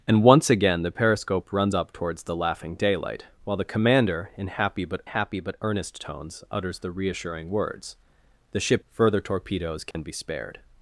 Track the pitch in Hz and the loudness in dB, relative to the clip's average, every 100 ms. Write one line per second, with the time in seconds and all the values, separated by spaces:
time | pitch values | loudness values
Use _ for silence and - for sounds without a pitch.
0 | - 110 113 135 - 110 95 87 85 - | 4 6 10 8 8 4 4 2 -2 0
1 | 113 107 - 95 - 101 101 95 82 - | 2 2 0 -4 0 0 2 0 -2 -6
2 | 85 82 - 85 82 82 80 82 101 92 | -6 -6 -8 -4 -4 -4 -10 -2 0 0
3 | - 53 - _ - 98 95 110 113 131 | -4 -10 -14 _ -6 -4 -2 2 4 6
4 | 107 82 - - 95 - 101 - 85 92 | 4 0 -8 -10 -8 -2 -2 -2 -6 -6
5 | - 113 104 95 90 - 107 101 - - | -6 -6 -4 -6 -8 -6 -4 -4 -6 -12
6 | - 73 78 - - 101 92 90 92 87 | -12 -10 -12 -16 -8 -6 -6 -6 -8 -4
7 | 95 87 87 82 82 104 92 - - - | -4 -4 -8 -10 -4 -2 -2 -6 -14 -18
8 | _ _ _ _ _ 101 - 127 _ - | _ _ _ _ _ -4 2 0 _ 2
9 | 113 101 - 95 - 92 82 78 - 82 | 2 2 -2 -6 -4 -4 -4 -6 -8 -10
10 | 78 - - 73 53 - _ _ | -8 -12 -8 -8 -8 -14 _ _